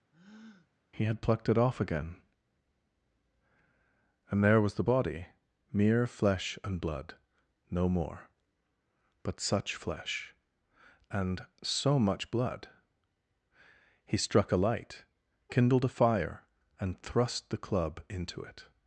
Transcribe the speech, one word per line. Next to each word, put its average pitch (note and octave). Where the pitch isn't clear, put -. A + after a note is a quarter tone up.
He A2+
had A2
plucked -
it A2+
off B2
again. E2
And G2+
there G#2+
was G#2
the G2+
body, F2
mere A2
flesh G2+
and F#2+
blood, D2+
no F2+
more, F2
but -
such -
flesh, -
and F#2
so -
much G2
blood! A#2
He -
struck -
a G2
light, G2
kindled B2+
a B2
fire, G2
and F#2
thrust -
the -
club E2
into -
it. -